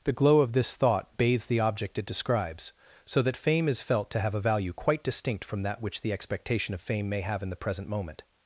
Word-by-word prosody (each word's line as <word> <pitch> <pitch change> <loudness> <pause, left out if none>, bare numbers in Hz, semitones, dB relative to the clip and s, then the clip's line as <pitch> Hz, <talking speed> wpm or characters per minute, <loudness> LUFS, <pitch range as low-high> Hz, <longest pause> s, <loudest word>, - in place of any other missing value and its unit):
The 140 - 0
glow 145 +4 +7
of 130 -6 +3
this 130 -3 +3
thought - - +1
bathes 120 -2 +3
the 120 -1 +1
object 110 -2 -1
it - - -6
describes, - - 0 0.3
so 135 - +3
that 130 -1 -1
fame 160 0 +2
is 125 -5 +3
felt 110 -5 0
to 115 - 0
have 110 -1 -1
a 105 - -2
value 105 -4 0
quite 150 - 0
distinct 125 -5 +1
from 105 -2 -6
that 105 +3 -4
which 105 -3 -4
the 110 - -3
expectation 100 +2 -2
of 95 - -8
fame 105 -1 -3
may 100 0 -2
have 100 +1 -4
in 95 - -6
the 90 - -11
present 100 -1 -4
moment. 100 -7 -7
110 Hz, 240 wpm, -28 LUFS, 100-125 Hz, 0.3 s, glow